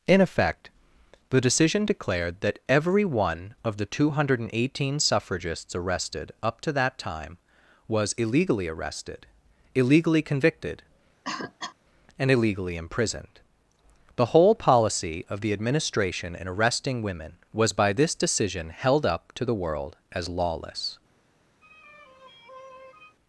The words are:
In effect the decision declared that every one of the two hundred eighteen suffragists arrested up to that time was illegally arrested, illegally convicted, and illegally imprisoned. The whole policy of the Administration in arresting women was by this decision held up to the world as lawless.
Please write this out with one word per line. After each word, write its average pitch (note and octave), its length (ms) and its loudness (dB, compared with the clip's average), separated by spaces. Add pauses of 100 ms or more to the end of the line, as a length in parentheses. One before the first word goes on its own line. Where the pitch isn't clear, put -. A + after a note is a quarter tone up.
In F#3+ 120 8
effect A2+ 500 2 (600)
the B2+ 120 4
decision D#3+ 440 2
declared F2+ 560 -2
that G#2 260 -2
every F3 380 2
one F#2+ 580 -2
of G#2+ 140 -4
the G#2 80 -2
two D3 260 0
hundred C3+ 300 0 (100)
eighteen C3+ 480 -4
suffragists F2+ 760 -2
arrested F2 560 -4 (120)
up - 180 -4
to D#3+ 120 -4
that C3+ 240 -2
time D#2+ 400 -10 (500)
was G#2+ 260 0
illegally A#2 540 0
arrested, D#2+ 600 -10 (480)
illegally D#3 460 4
convicted, B2+ 600 -2 (1300)
and C3 120 0
illegally G2+ 460 2
imprisoned. - 640 -6 (760)
The B2 80 4
whole F3+ 280 6
policy G2+ 760 2
of G#2 100 -6
the G#2+ 140 0
Administration G#2 800 -2
in E2+ 100 -10
arresting A2+ 560 -2
women F2 360 -8 (160)
was G#2+ 180 2
by G2+ 220 2
this C#3 200 2
decision F#2 560 -2
held C3 360 0
up E2+ 300 -2
to B2+ 100 -4
the A2+ 100 0
world D#2 400 -4 (160)
as F2+ 160 -6
lawless. E2+ 680 -6 (2250)